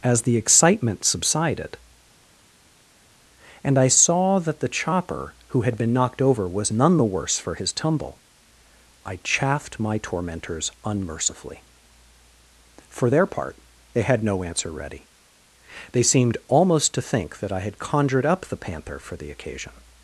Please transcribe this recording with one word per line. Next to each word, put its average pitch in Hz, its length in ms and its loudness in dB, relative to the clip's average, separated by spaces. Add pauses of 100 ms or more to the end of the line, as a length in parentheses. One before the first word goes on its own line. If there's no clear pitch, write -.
As 123 200 2
the 120 140 2
excitement 113 680 4
subsided, 120 720 -2 (1800)
and 135 160 4
I 131 80 6
saw 185 540 4
that 160 200 -4
the 165 80 -2
chopper - 680 -4 (120)
who 131 140 2
had 113 160 0
been 117 160 0
knocked 127 260 0
over 120 280 2
was 101 240 -4
none 151 260 4
the 131 60 4
worse 95 340 -2
for 85 160 -6
his 92 180 -6
tumble, - 460 -4 (880)
I 95 120 -10
chaffed - 600 -4
my 107 200 -2
tormentors 85 760 -6 (120)
unmercifully. 87 800 -6 (1300)
For 120 200 0
their 151 180 4
part - 320 -8 (340)
they 117 100 0
had 110 220 0
no 98 180 -2
answer 85 300 -6
ready. 71 360 -14 (840)
They 123 100 2
seemed 120 360 4 (100)
almost 165 460 4
to 127 80 -2
think - 380 -4
that 101 120 -4
I 95 80 -4
had 101 180 -8
conjured 135 460 0
up 170 220 0
the 101 100 -6
panther 73 420 -12
for - 180 -12
the 76 140 -12
occasion. - 420 -12 (320)